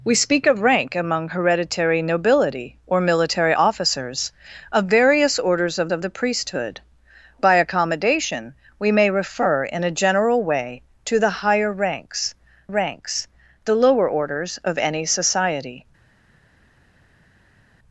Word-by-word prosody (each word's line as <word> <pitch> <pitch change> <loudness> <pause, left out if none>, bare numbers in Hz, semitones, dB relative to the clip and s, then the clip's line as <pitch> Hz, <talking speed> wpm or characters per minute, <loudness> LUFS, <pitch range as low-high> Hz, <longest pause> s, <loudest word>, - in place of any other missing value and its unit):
We 235 +1 +2
speak 290 +5 +3
of 260 -8 +3
rank 245 -6 +3
among 165 -2 -3
hereditary 175 -1 0
nobility 165 - 0
or 185 0 +1
military 165 -1 +2
officers; 145 - 0 0.4
of 215 -2 +1
various 265 +8 +4
orders 175 -2 -1
of 175 -2 -3
of 175 0 -3
the 190 - -5
priesthood; 245 +4 -4 0.6
by 190 -1 +5
accommodation, 170 - 0 0.2
we 210 +1 0
may 210 -1 +4
refer 190 -7 -1
in 175 0 -5
a 175 -1 -2
general 200 +8 +2
way 130 - -4 0.2
to 225 -1 0
the 220 -1 +3
higher 210 +1 0
ranks 195 -1 -4 0.3
ranks, - - -4 0.4
the 220 - +1
lower 250 +2 +4
orders 150 +3 -4
of 180 -2 -4
any 155 +1 -2
society. 165 -8 0
180 Hz, 125 wpm, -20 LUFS, 165-210 Hz, 0.6 s, by